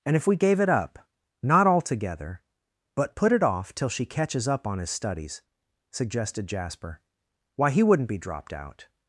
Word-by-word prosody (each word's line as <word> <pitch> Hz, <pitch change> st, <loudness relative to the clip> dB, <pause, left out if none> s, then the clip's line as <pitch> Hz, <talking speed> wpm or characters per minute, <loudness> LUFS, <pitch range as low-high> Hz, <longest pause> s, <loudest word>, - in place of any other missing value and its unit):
"And 145 Hz, +2 st, +2 dB
if 160 Hz, +1 st, 0 dB
we 200 Hz, -, +6 dB
gave 195 Hz, +2 st, +3 dB
it 200 Hz, -2 st, +3 dB
up, 180 Hz, -, -1 dB, 0.3 s
not 175 Hz, +10 st, +6 dB
altogether, 100 Hz, -, -1 dB, 0.5 s
but 140 Hz, 0 st, -2 dB
put 215 Hz, +3 st, +3 dB
it 240 Hz, -, +4 dB
off 95 Hz, 0 st, 0 dB
till 135 Hz, -, -3 dB
she 125 Hz, +2 st, -3 dB
catches 140 Hz, -4 st, -3 dB
up 135 Hz, -5 st, -1 dB
on 100 Hz, -2 st, -4 dB
his 85 Hz, -1 st, -7 dB
studies," 85 Hz, -8 st, -6 dB, 0.5 s
suggested 110 Hz, -4 st, -5 dB
Jasper, 85 Hz, -4 st, -9 dB, 0.5 s
"why, 145 Hz, +1 st, +3 dB
he 210 Hz, +10 st, +4 dB
wouldn't 190 Hz, -, +4 dB
be 105 Hz, -, -4 dB
dropped 80 Hz, -4 st, -10 dB
out." 70 Hz, -1 st, -13 dB
125 Hz, 180 wpm, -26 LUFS, -, 0.5 s, we